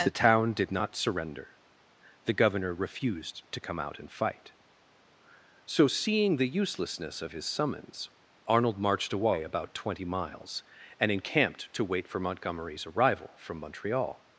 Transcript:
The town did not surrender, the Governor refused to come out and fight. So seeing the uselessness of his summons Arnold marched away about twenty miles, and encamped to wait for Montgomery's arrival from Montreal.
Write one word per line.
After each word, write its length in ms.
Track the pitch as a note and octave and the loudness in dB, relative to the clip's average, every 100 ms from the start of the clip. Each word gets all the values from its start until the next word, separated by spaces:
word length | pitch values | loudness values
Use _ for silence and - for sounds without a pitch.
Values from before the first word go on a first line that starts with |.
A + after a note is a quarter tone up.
The 80 | F3 | 0
town 420 | - A#2 A2+ A2+ | 6 6 8 4
did 180 | G#2+ F#2+ | 0 0
not 240 | F#2+ G#2+ | 0 -2
surrender, 640 | - B2 F2 D#2+ C#2+ - - _ _ _ _ - - | -2 -2 -2 -4 -8 -14 -20 _ _ _ _ -20 -8
the 100 | - | -4
Governor 400 | G#2 A2 G2 F#2 | 4 4 4 -2
refused 760 | F2 F#2+ - C3 F2 - - _ | -2 -4 -2 -2 -2 -8 -14 _
to 80 | - | -10
come 180 | - E2+ | -6 -6
out 220 | D2 - | -6 -8
and 120 | D2+ | -16
fight. 420 | - A2 - - _ _ _ _ _ _ _ - - - _ | -2 -2 -2 -18 _ _ _ _ _ _ _ -20 -20 -20 _
So 220 | - - C#3 | -2 4 4
seeing 520 | - - G#3+ G#3 C#3+ | 4 0 2 4 4
the 100 | C3 | 2
uselessness 760 | E3 G3 - E2+ - D#2+ - | 0 -2 -2 -6 -4 -8 -8
of 120 | E2 | -8
his 120 | D#2+ - | -6 -6
summons 640 | - D3+ E2 - - - _ _ _ - | -2 -2 -2 -10 -14 -14 _ _ _ 2
Arnold 340 | A2+ A#2+ G2 | 4 4 2
marched 320 | G2+ G2 - | 2 2 0
away 320 | G2+ A2 F2 | 0 2 0
about 320 | D#2 E2+ D#2+ - | -2 -4 -6 -6
twenty 300 | A2 F2 F2 | -6 -4 -4
miles, 580 | F#2 E2 - - - - - - - | -4 -4 -8 -12 -12 -12 -20 -20 -2
and 140 | G#2+ | 0
encamped 600 | G2+ - D3+ A2 E2 - | 0 0 2 2 0 -10
to 100 | - | -4
wait 240 | G2 F#2 - | 0 -2 -2
for 100 | G2 | -4
Montgomery's 680 | F#2 F2+ F2+ E2+ E2 D2+ E2+ | -4 -4 -6 -6 -8 -8 -6
arrival 440 | F#2 B2+ G2 - - | 2 4 2 -6 -16
from 240 | - E2 | -10 -8
Montreal. 680 | D2+ - G2+ B2+ A2 - _ | -10 -6 -2 -2 -2 -6 _